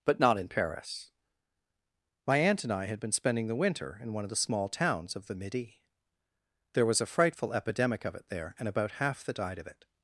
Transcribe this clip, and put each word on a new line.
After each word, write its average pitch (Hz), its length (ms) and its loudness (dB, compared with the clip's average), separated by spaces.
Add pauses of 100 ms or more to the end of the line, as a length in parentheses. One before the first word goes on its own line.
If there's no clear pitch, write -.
But 147 140 4
not 120 180 8
in 92 100 -4
Paris. - 640 -4 (1160)
My 135 100 4
Aunt 196 260 4
and 117 80 -2
I 95 140 0
had 104 140 -4
been 110 120 -4
spending 117 360 0
the 113 80 -2
winter 123 460 -2
in 113 120 -6
one 107 100 -2
of 98 60 -6
the 110 60 -10
small 104 320 0
towns 92 480 -2
of 98 120 -12
the 104 80 -6
Midi. 101 460 -8 (920)
There 123 120 6
was 113 160 4
a 113 40 0
frightful 160 480 2
epidemic 117 520 0
of 92 100 -4
it - 140 -16
there 87 280 -6
and 113 100 -6
about 107 260 0
half 139 300 -2
the 127 100 -6
died 92 260 -4
of 78 80 -12
it. - 180 -18 (180)